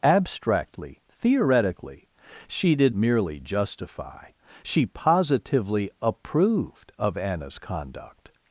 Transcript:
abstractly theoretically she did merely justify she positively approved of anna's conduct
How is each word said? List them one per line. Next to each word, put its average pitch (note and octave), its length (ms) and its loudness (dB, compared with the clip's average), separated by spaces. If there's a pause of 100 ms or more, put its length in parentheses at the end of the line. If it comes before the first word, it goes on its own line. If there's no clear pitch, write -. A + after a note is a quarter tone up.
abstractly G#2 960 0 (100)
theoretically B2+ 960 0 (400)
she - 280 2
did C#3 200 4
merely G2+ 440 0
justify D2+ 920 -6 (320)
she C#3 240 0
positively B2 1040 0 (100)
approved D3+ 960 -2
of G#2 200 -2
anna's F2 420 -6
conduct - 720 -10 (200)